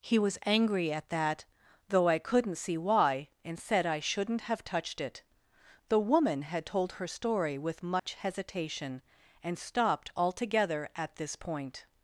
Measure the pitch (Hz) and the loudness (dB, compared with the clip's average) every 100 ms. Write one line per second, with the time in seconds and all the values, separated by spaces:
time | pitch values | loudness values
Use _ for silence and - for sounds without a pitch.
0 | - 226 202 - - 214 226 196 165 151 | 2 2 2 0 0 2 4 2 0 -2
1 | - 170 156 156 - _ _ _ _ 190 | -4 0 0 -2 -8 _ _ _ _ 4
2 | 175 160 - 247 233 160 - 165 180 220 | 6 4 4 2 2 -6 -4 -2 2 4
3 | 151 135 147 _ 175 165 - 208 170 156 | 4 2 -6 _ -10 -10 0 2 2 -2
4 | - - 202 226 - 226 - 170 - - | -2 -2 -2 -2 -2 -4 -2 -4 -4 -6
5 | 135 - _ _ _ _ - - _ 214 | -8 -8 _ _ _ _ -20 -20 _ 2
6 | 208 311 269 139 147 170 - 196 185 - | 6 4 4 0 -2 -6 -2 -2 -2 -4
7 | 180 - 233 214 160 139 160 160 175 185 | -8 -4 -2 0 0 -2 -4 -4 -2 -2
8 | - - 196 180 185 190 156 - 139 131 | -4 -6 -4 -4 -8 -6 -6 -6 -8 -10
9 | _ _ _ _ 170 175 - - 226 151 | _ _ _ _ -6 -6 -4 0 2 0
10 | - - 175 - 233 220 190 151 151 - | -4 -2 -2 0 0 0 0 -2 -4 -8
11 | 156 - 151 - - 151 135 - - _ | -8 -6 -8 -8 -8 -6 -8 -12 -20 _